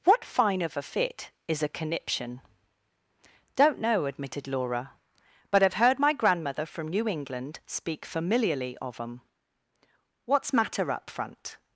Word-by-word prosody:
What 400 +7 +6
fine 205 -7 +2
of 165 -2 -3
a 145 - -2
fit - - -3 0.2
is 160 -2 -1
a 150 - +1
'conniption'?" 140 -6 -3 1.1
"Don't 290 +2 +6
know," 220 -9 +2
admitted 140 0 -7
Laura. 125 -1 -3 0.6
"But 200 -1 +6
I've 190 -1 +5
heard 250 +4 +5
my 290 +1 +5
grandmother 160 - +1
from 160 0 -7
New 205 +8 0
England 140 -5 -5
speak 160 -3 -5
familiarly 165 - 0
of 125 -3 -8
'em. 120 +1 -8 1.0
What's 280 +2 +2
matter 225 -3 +2
up - - -5
front?" - - -8
160 Hz, 145 wpm, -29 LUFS, 135-225 Hz, 1.1 s, What